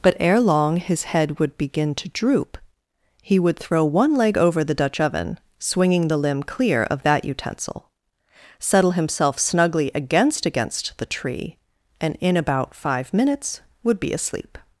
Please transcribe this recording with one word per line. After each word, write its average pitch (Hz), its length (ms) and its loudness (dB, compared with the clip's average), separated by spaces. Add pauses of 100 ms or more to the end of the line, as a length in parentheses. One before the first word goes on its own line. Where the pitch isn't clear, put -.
But - 180 4
ere 185 200 4
long 160 380 2
his 175 280 -2
head 156 340 -2
would 147 180 -2
begin 147 380 -2
to - 140 -10
droop, - 480 -2 (680)
he 196 140 2
would 170 220 2
throw 160 260 0
one 208 300 4
leg 226 200 2
over 165 280 2
the 156 100 -2
Dutch 143 260 -2
oven, 151 400 -2 (200)
swinging 180 480 2
the 156 100 0
limb 143 240 0
clear 147 420 0
of - 200 -8
that 147 200 2
utensil, - 640 -10 (720)
settle 185 320 4
himself 156 480 0
snugly 165 540 0
against 170 540 0
against - 500 -4
the 113 80 -6
tree, - 520 -8 (420)
and 160 200 -2
in 180 160 2
about 139 380 0
five 135 400 -4
minutes 277 480 0 (220)
would 226 160 0
be - 120 -4
asleep. - 460 -6 (240)